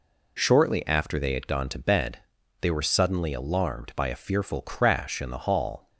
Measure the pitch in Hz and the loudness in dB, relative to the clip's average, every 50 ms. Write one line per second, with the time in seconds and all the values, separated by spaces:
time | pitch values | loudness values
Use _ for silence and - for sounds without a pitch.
0 | _ _ _ _ _ _ _ - - - 123 139 - - - 87 - - 76 76 | _ _ _ _ _ _ _ -6 2 4 6 6 6 4 0 -2 0 2 2 2
1 | - - - 73 69 67 65 65 - - 76 67 67 67 - 65 - - 101 87 | 2 0 -2 -2 0 0 -2 -2 -2 -2 -2 -2 -2 -4 -6 -4 2 2 2 2
2 | 64 58 60 - _ _ _ _ _ _ _ _ - 87 80 76 73 - - - | 2 -2 -8 -12 _ _ _ _ _ _ _ _ -2 -2 0 0 -2 0 2 2
3 | 92 90 95 90 85 78 69 62 65 73 87 95 92 76 60 55 58 - - - | 2 2 2 -2 -2 -2 -4 -4 -2 0 0 2 2 0 -2 -6 -10 -8 -4 -4
4 | 69 64 60 - - - 95 101 98 - 78 69 - - - - 123 117 87 64 | -2 -2 -4 -6 -4 -2 -2 -2 0 -2 -6 -6 -6 -8 0 2 4 4 4 2
5 | 64 67 - - 67 62 64 - - 101 98 85 60 53 53 - _ _ _ | -2 -8 -8 -6 -6 -6 -8 -6 -2 0 0 0 0 -4 -8 -10 _ _ _